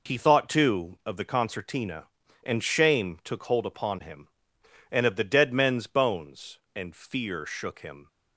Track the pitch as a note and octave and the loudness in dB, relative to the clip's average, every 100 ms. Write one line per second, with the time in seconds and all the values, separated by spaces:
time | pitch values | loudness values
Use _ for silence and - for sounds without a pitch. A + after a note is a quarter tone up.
0 | - B2 D#3+ D3 - D#3 C#3+ G2 E2+ F#2 | -8 2 6 6 4 2 4 2 -4 -12
1 | - F#2 - B2+ A2+ - - C#3 G#2 D#2+ | -10 -8 -4 -2 -2 -4 -8 -6 -6 -8
2 | - _ _ _ - A#2 - - D#3 C#3 | -16 _ _ _ -4 -4 -2 4 4 4
3 | F#2 D#2+ - A#2 - A#2+ G2+ - G#2+ F#2+ | -2 -8 -10 -10 -2 -2 -2 -6 -6 -6
4 | E2 D2 C#2+ _ _ _ _ - _ B2 | -10 -18 -20 _ _ _ _ -20 _ 0
5 | A#2+ G2+ G#2 C#3 C#3+ B2+ C3+ B2 G#2+ B2+ | 0 0 2 4 4 2 2 0 -2 0
6 | C3 F2+ D2 C2+ - - _ G#2 F2+ E2+ | 0 -2 -8 -18 -20 -20 _ -12 -12 -14
7 | - C3 A2 E2+ D2+ - G2 - E2 C#2+ | -8 -6 -4 -6 -8 -8 -8 -10 -16 -16
8 | C#2+ _ _ | -20 _ _